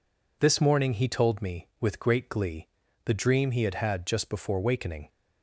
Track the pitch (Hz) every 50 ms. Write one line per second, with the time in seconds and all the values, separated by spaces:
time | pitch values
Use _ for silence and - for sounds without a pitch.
0 | _ _ _ _ _ _ _ _ - 151 - - 151 143 147 143 139 131 120 98
1 | 131 120 - - 120 117 110 101 104 92 87 80 - _ _ _ - 107 - -
2 | - 120 117 127 - _ - 107 101 87 80 80 - _ _ _ _ _ _ _
3 | _ - 110 98 - 127 131 135 135 135 120 120 113 101 90 - 113 107 101 92
4 | 90 - 117 110 - _ - 98 - - 101 95 95 120 127 - - 92 80 73
5 | 71 - _ _ _ _ _ _